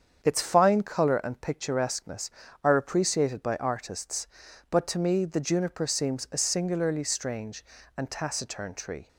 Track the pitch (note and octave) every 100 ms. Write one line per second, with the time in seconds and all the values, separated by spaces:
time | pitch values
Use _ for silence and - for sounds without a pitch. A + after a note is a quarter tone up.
0 | _ _ D#3 - - F3 F#3+ G#3 G3+ -
1 | D3+ C3 - B2+ - D3+ - C3 B2+ -
2 | - - - - - - C#3+ C#3 - F3
3 | F#3 D#3+ C#3 B2 A#2+ A2+ C3 A#2+ - F#2
4 | - - - - - - _ F3 F3 F3
5 | F3 F#3 F3+ D#3+ C#3+ F3 F3+ - D#3 -
6 | C#3 C3 - D3+ - F3+ F3+ F3 E3 D#3
7 | C#3+ - C3 A#2 G#2+ G#2+ - - - -
8 | C3+ - D3+ - B2 - G2+ F2+ - D#2
9 | -